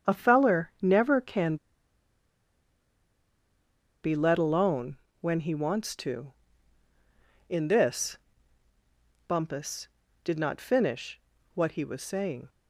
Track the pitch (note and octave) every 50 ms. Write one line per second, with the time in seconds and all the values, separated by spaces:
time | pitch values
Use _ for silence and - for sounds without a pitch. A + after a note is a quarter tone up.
0 | _ - G3 - - A#3+ A#3+ C4+ C#4 A#3+ F3+ E3 E3 - _ _ G3+ F#3 F#3+ G#3
1 | A#3 C#4+ C#4+ B3+ C4 - - G#3 E3+ D#3+ D#3 D3 _ _ _ _ _ _ _ _
2 | _ _ _ _ _ _ _ _ _ _ _ _ _ _ _ _ _ _ _ _
3 | _ _ _ _ _ _ _ _ _ _ _ _ _ _ _ _ _ _ _ _
4 | - E3 D#3 D3+ D3+ E3 E3+ E3+ E3 D3+ D#3 E3+ G3 G3 D#3 B2+ A#2+ C3+ C#3 -
5 | _ _ _ _ - E3+ E3 E3 D3 F3 D#3+ D3 D3+ D#3 F#3+ A3 G#3+ - - -
6 | - C#3+ A#2+ A#2+ C3+ C#3 _ _ _ _ _ _ _ _ _ _ _ _ _ _
7 | _ _ _ _ _ _ _ _ _ _ F3+ E3 D3+ D3+ G3 A#3 E3 A#2+ - -
8 | - - - - _ _ _ _ _ _ _ _ _ _ _ _ _ _ _ _
9 | _ _ _ _ _ - F3 E3+ D#3+ D#3+ D3 C#3 D3 - - - - _ _ _
10 | _ _ _ _ _ - E3+ D#3 D#3+ C#3+ - - - - B3 C4 A3 C#3 A#2+ -
11 | - - - _ _ _ _ _ _ _ _ F3+ E3 D#3 - - C#3+ C#3 - C3+
12 | - - - F#3+ G3+ F#3 C3+ B2 B2 C3 _ _ _